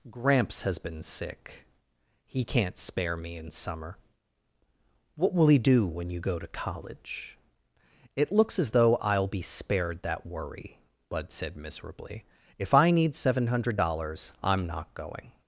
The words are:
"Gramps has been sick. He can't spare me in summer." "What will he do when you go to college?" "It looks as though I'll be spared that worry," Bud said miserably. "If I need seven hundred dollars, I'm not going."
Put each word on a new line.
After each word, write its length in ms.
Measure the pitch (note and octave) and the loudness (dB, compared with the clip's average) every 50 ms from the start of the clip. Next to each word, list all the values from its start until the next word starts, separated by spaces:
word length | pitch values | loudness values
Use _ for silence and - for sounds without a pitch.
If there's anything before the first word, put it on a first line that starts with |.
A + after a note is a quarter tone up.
| _ B2+ | _ -16
"Gramps 520 | G#2 B2 A#2 C#3 C#3 C3 G#2+ - - - - | -12 0 2 4 4 4 2 2 -2 -2 -2
has 160 | G2 F2+ - | -2 -2 -2
been 240 | - E2+ E2 D#2+ E2 | -4 -6 -8 -6 -6
sick. 640 | - - - - D#2 - _ _ - - - _ _ _ _ _ _ _ _ _ _ _ _ _ | -4 -4 -4 -4 -6 -10 _ _ -20 -20 -20 _ _ _ _ _ _ _ _ _ _ _ _ _
He 180 | _ - C3 A#2 | _ -4 -4 -4
can't 340 | - - B2+ G2 F2 - | 0 0 0 0 0 -2
spare 380 | - - - - F#2+ F2+ E2+ F2 | -4 -4 -4 -2 -4 -4 -2 -4
me 220 | E2+ E2 E2 E2+ | -6 -6 -8 -10
in 140 | E2 D#2+ D#2+ | -10 -8 -6
summer." 460 | - - - - E2 E2 D#2 E2+ - - _ _ _ _ _ _ _ _ _ _ _ _ _ _ _ _ _ _ _ _ _ _ _ | -4 -4 -4 -4 -4 -8 -8 -10 -12 -14 _ _ _ _ _ _ _ _ _ _ _ _ _ _ _ _ _ _ _ _ _ _ _
"What 180 | D3+ E3 - F3+ | -2 0 0 4
will 140 | F3 D#3+ | 4 6
he 120 | D3+ D3+ C3 | 8 6 6
do 260 | G#2+ C#3 C3 B2 G#2 | 6 6 6 6 4
when 240 | F2 D#2 E2+ F2 F2 | 2 -2 -4 -6 -4
you 100 | F2 F2 | -6 -4
go 200 | E2 - F2 E2 | -2 -2 -2 -2
to 80 | F2+ | -6
college?" 920 | - - - - F#2 E2+ F#2+ - - - - - - - - - - - _ _ _ _ _ _ _ _ _ _ _ _ _ _ - _ | -8 -10 -6 -6 -6 -6 -6 -10 -12 -14 -14 -12 -12 -12 -12 -12 -16 -18 _ _ _ _ _ _ _ _ _ _ _ _ _ _ -12 _
"It 160 | C3+ D3 - | -2 0 2
looks 260 | G#3 G#3 A3 G#3+ - | 4 4 4 4 2
as 140 | - D3+ A2+ | 0 0 4
though 240 | - B2 A#2 A#2 A2+ | 4 6 6 6 4
I'll 320 | - - G#2 G2+ G2 G2 | 2 2 0 2 2 2
be 140 | G2 - F#2 | 0 -2 -4
spared 600 | F2 - - - - - G#2 F#2 F2 E2+ E2+ E2+ | -2 0 -2 -2 0 -2 -2 -2 -2 -4 -6 -6
that 240 | - E2+ D#2+ D#2+ - | -4 -6 -6 -6 -6
worry," 540 | E2+ F2+ D#2+ D2+ C#2+ C#2 - - - - _ _ _ _ _ _ _ | -10 -8 -8 -8 -8 -10 -12 -14 -16 -18 _ _ _ _ _ _ _
Bud 220 | F2+ D#2+ D#2 - | -6 -6 -4 -4
said 240 | - - E2+ D#2 - | -4 -4 -4 -6 -8
miserably. 680 | D2+ D2 D#2 - - - E2 D#2 - - - G2 A2 - _ _ _ _ _ _ | -10 -8 -6 -6 -6 -8 -12 -14 -14 -12 -12 -12 -14 -14 _ _ _ _ _ _
"If 160 | - - - - | -8 0 4 6
I 160 | C#3 D#3+ F3 | 6 8 6
need 260 | F3 E3+ D#3+ D#3+ C#3 | 6 4 4 2 0
seven 320 | - - C3 B2 B2+ B2 | 2 2 2 2 2 0
hundred 300 | A#2 B2 B2 A2+ B2 A2 | 0 0 0 0 -2 0
dollars, 560 | G2+ F#2 E2 E2 D#2+ D#2+ D#2 D#2+ D#2 - - - _ | 0 0 0 0 -2 -4 -6 -6 -6 -8 -8 -8 _
I'm 240 | - F#2+ G2 F#2+ F2+ | 0 0 2 2 0
not 280 | E2+ E2 D#2+ E2 _ _ | -2 -4 -6 -8 _ _
going." 380 | - D#2 D#2 D#2+ - - B2 _ _ _ | -10 -10 -10 -10 -12 -14 -16 _ _ _